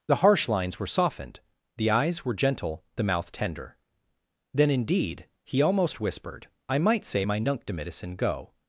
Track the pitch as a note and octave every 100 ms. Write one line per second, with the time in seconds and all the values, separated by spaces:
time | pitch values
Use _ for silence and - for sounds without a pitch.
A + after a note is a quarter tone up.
0 | - C3 G3 G3+ - G2+ F2+ - F#2 -
1 | F3 - C2 - _ _ _ - A2 G#2+
2 | D3+ E3+ B2+ G2+ C3+ C3+ E2+ D#2 _ -
3 | G#2 F2 - - G2+ D#2 C2 _ _ _
4 | _ _ _ _ _ C3 D3 C3 A2 F#3+
5 | G2 E2 - _ - B2+ D3+ G3+ F3 -
6 | G#2 - F2 B1+ - _ - C#3 F#3 A#3
7 | - G#2+ G2 G#2 A#2+ C#3+ - F2 D#2 -
8 | F2+ F2+ A2+ C#2 - _